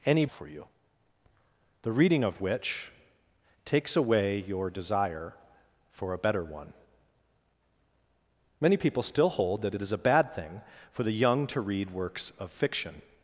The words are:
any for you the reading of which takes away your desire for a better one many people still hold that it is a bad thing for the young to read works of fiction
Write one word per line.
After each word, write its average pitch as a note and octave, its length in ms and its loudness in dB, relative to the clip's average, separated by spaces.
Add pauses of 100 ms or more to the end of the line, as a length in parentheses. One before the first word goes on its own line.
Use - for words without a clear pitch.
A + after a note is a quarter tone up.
any D3+ 240 4
for - 180 -14
you - 180 -16 (1160)
the A2+ 100 -2
reading D3 320 6
of F#2+ 180 0
which - 500 -4 (720)
takes - 320 0
away G2+ 500 2
your F#2+ 240 -4
desire F2+ 640 -2 (580)
for F#2 220 -6
a F2+ 40 -4
better G#2 260 0
one D#2 300 -12 (1900)
many G3 180 4
people C3 260 0
still E3+ 260 2
hold G2 320 -2
that G2+ 120 -2
it G2+ 80 -6
is G2 100 -6
a G#2 60 -2
bad C#3+ 360 2
thing E2+ 280 -12 (300)
for B2 120 -6
the A2 80 0
young B2 360 2
to C3 140 -4
read G2 300 -2
works F#2 480 -8
of F#2+ 120 -10
fiction - 500 -6 (220)